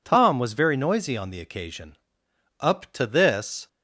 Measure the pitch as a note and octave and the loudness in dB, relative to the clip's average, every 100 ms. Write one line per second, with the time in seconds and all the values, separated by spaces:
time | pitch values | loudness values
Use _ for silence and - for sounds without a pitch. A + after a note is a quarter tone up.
0 | - - A#3 C3+ A#2+ G#2+ D#3 C#3 D3 A3 | 2 4 4 2 -2 0 0 2 0 -2
1 | F3 A#2 F#2+ F2+ E2 G2 E2+ - D#2+ - | -4 -6 -6 -10 -12 -10 -10 -12 -16 -20
2 | _ _ _ _ _ _ D3 C#3+ - - | _ _ _ _ _ _ 0 0 -6 -6
3 | A#2+ C3+ F#3 G2+ - - - _ | 0 4 2 2 -6 -14 -16 _